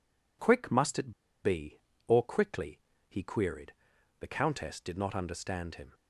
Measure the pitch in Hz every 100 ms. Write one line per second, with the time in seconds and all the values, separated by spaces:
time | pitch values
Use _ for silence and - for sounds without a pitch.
0 | _ _ _ _ - 247 - 123 147 -
1 | 127 - _ _ 107 85 73 - _ _
2 | - 117 - - 202 - 78 - _ _
3 | _ - - - 92 69 69 - _ _
4 | _ _ - - 151 143 76 - - 87
5 | 98 101 90 82 - 92 85 - 69 _